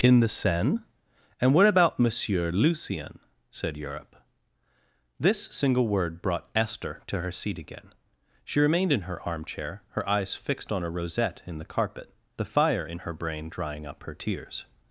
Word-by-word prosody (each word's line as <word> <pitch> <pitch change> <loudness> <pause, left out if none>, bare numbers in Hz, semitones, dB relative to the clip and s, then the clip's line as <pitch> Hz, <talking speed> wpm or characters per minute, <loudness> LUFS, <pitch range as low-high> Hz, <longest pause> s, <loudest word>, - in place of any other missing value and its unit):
"In 125 0 +9
the 115 -1 +4
Seine? 85 -5 +2 0.6
And 130 +2 +5
what 190 +7 +9
about 180 -5 +5
Monsieur 105 -8 +2
Lucien?" 155 - 0 0.3
said 75 - -3
Europe. 75 0 -9 1.0
This - - +3
single 125 -3 +2
word 90 -5 -1
brought 85 -3 -2
Esther 110 0 -1
to - - -3
her 90 +1 -4
seat 90 +1 -3
again; 80 - -14 0.5
she - - -1
remained 165 +5 +4
in 130 -8 +4
her 90 -1 -7
armchair, 80 -2 -6
her - - -4
eyes 100 -1 +2
fixed - - -4
on 95 -4 -1
a 85 - -2
rosette 85 0 -2
in 85 -3 -8
the 80 - -11
carpet, - - -3 0.3
the - - -2
fire - - +2
in 85 +1 -8
her 85 -2 -6
brain 80 0 -5
drying 75 -3 -6
up 70 - -12
her - - -8
tears. - - -6
90 Hz, 170 wpm, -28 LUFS, 85-120 Hz, 1.0 s, In